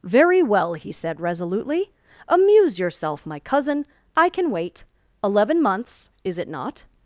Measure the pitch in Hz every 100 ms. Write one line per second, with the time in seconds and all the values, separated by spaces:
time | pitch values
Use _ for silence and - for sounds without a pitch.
0 | 180 226 339 370 277 202 170 165 196 -
1 | 165 160 170 170 175 196 247 320 403 _
2 | _ - - 349 392 427 359 180 180 -
3 | 156 147 156 151 - 269 277 294 285 _
4 | _ - 349 - 339 180 175 - - _
5 | _ _ 202 202 220 339 254 190 240 -
6 | - _ 190 175 - 151 143 - - _